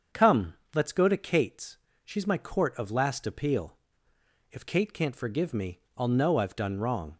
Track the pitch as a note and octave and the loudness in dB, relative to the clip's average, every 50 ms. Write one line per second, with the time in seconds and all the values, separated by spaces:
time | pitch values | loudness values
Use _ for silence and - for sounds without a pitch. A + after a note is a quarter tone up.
0 | _ _ _ - A3 A3+ E3 A2+ F#2 E2 - _ _ _ - D3+ D3 - - - | _ _ _ 6 6 8 8 6 2 -2 -10 _ _ _ -2 -2 -2 0 0 2
1 | C#3 C3+ G3 - - - - E3 A#2+ - _ - - - - _ _ _ _ _ | 2 2 2 0 -2 0 2 2 2 0 _ -14 -16 -16 -16 _ _ _ _ _
2 | _ - - G#3 F#3 G#3 F#3+ - - - - G3 F3 C3 - - A2+ F#2+ A2 B2+ | _ -8 -6 -4 -2 0 -2 -2 -4 -4 0 0 0 0 0 -6 -8 -4 -2 0
3 | C3+ C#3 C3 - - A2 - - C#3+ D3 C#3 G#2+ E2 D2+ - _ _ _ _ _ | 0 0 -2 -4 -8 -8 -8 -4 -2 0 0 -2 -2 -6 -16 _ _ _ _ _
4 | _ _ _ _ _ _ _ _ _ _ - G2+ - - - F3 G#3+ - - - | _ _ _ _ _ _ _ _ _ _ -16 -16 -12 -2 0 0 0 0 -2 -4
5 | E3 C#3 B2 - - A#2 G2+ C#3 F3+ E3 - G#2 F#2+ F2+ E2+ _ _ _ _ - | -4 -4 -2 -4 -6 -4 -2 -2 -2 -2 -2 -4 -4 -4 -8 _ _ _ _ -2
6 | B2 A#2+ B2 B2+ C#3 F3 E3+ A#2+ G2+ F#2 - - G#2+ G2 G2 G2 G#2+ B2 B2 G2+ | 0 2 2 2 2 2 2 2 0 -2 -2 -4 -4 -4 -2 -4 -2 -2 -2 -4
7 | E2 D2+ D2 | -6 -8 -10